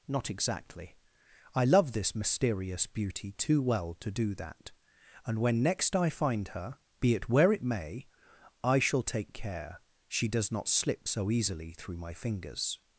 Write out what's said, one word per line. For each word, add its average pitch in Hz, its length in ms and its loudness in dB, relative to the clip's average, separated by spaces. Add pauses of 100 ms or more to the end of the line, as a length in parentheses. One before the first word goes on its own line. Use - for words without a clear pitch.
"Not 135 220 -2
exactly. 95 640 -6 (580)
I 127 120 2
love 151 260 6
this 107 240 -2
mysterious 95 720 -2
beauty 98 460 -6
too 151 280 2
well 101 340 0
to - 140 -6
do 104 260 -2
that; 85 360 -12 (540)
and 113 140 -2
when 117 220 2
next 175 340 2
I 175 140 4
find 117 400 0
her, 95 280 -8 (220)
be 120 160 6
it - 140 -4
where 147 220 8
it 214 120 0
may, 107 440 -4 (560)
I 131 160 6
shall 131 240 2
take - 300 -4
care 85 480 -6 (260)
she - 200 -2
does 110 240 0
not 107 160 -2
slip - 420 0
so 104 240 -2
easily 92 400 -2
through 87 260 -10
my 85 160 -8
fingers." 82 680 -6 (180)